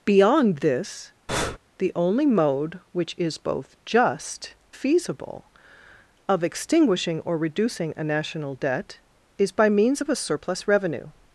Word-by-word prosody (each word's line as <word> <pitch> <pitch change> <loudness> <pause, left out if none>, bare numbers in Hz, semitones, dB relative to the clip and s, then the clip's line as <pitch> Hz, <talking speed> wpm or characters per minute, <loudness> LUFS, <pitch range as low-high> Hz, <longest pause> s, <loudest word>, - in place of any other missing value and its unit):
Beyond 205 - +6
this, 140 -4 -2 0.7
the 185 -2 -1
only 190 - +2
mode 160 - +2
which 175 -1 -4
is 160 -3 -2
both 135 - -6
just 240 +2 0 0.2
feasible, 345 - -2 0.8
of 190 -3 +2
extinguishing 180 - +2
or 170 -2 -3
reducing 170 +1 -2
a 155 - -6
national 150 -2 -3
debt, - - -4 0.4
is 195 -2 +2
by 215 -2 +5
means 240 +8 +3
of 290 - -5
a 275 - +1
surplus 180 +4 -4
revenue. 190 -6 +1
185 Hz, 125 wpm, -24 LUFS, 160-220 Hz, 0.8 s, Beyond